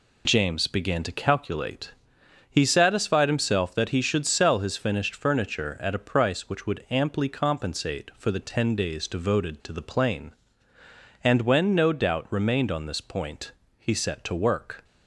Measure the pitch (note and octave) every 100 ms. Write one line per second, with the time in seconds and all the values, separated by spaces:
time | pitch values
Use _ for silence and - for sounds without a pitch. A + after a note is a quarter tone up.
0 | _ _ - A2+ F#2+ D#2+ - G2+ F2+ E2+
1 | E2 - - C#3+ - D#2 A1+ - - -
2 | _ _ _ - _ D3 C#3 F3 F3+ G#3
3 | - D#3 D3 D3 - G2 F2+ - A2+ C3
4 | B2 D#3 D3 - F3 A2+ G2 - G#2+ G#2
5 | F#2+ - C#3+ C#3+ G2 - D2+ C#2+ F#2+ G2
6 | - C#3 A2+ F2 - G2 - G2+ - B2+
7 | D3 D3+ C#3 - D3 C#3+ F#2+ D#2+ E2 C#2+
8 | - - A2+ F#2 - - A#2 G#2+ F2+ D#2
9 | - F#2 F2 G#2 F2 D2+ - D#2+ - -
10 | B2+ D#2 D2+ _ _ _ _ _ - -
11 | - _ B2 B2 A2+ C#3 G3 F#3 D#3+ D3+
12 | F#2+ E2 - G2+ G#2+ C3 A#2 D#2+ D2+ C#2+
13 | - G2 D2+ D2+ - _ _ _ - G#2+
14 | - D#2 - F2 A2 G2 - - _ _